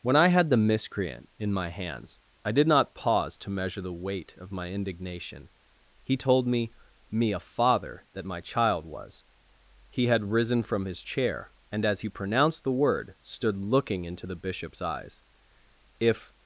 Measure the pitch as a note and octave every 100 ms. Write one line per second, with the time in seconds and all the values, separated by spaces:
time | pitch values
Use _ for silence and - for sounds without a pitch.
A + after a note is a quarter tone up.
0 | A#2+ C#3+ F3+ F3+ D#3+ A#2+ G#2+ A2 - -
1 | F2+ B1 - _ G#2 G2 F2 E2 F2+ B1+
2 | A#1+ - _ _ - A#2+ D3+ D3 B2 -
3 | A#2+ G#2+ D2+ - - G2 F#2 G2+ F2+ F2
4 | F#2+ G2 - - F#2+ G2 F2+ G2+ G2 F2
5 | F#2 F2 - D#2 C2+ _ _ _ _ _
6 | - C3 C3 C3 B2 A#2+ A#2 - - _
7 | _ A2 A#2 F#2+ - - A#2+ A2+ C2+ -
8 | _ G2 F2+ F2 - A#2+ A2+ F2+ D#2+ C2
9 | G1+ - _ _ _ _ _ - - -
10 | B2 A#2 G#2 A2+ A#2 A#2+ G#2 G#2 F#2+ F#2
11 | - - B2 C2 - _ _ G#2+ G#2+ G2+
12 | A2 - G2 A#2 D#3 D#3+ C3+ B2+ C#3 D#2+
13 | A#1 - - - A2+ G2 G2 B2+ - F#2+
14 | F2 F2+ F#2+ F2+ F#2+ F#2 D#2+ - E2+ C#2+
15 | - - _ _ _ _ _ _ _ _
16 | A#2 A2 - _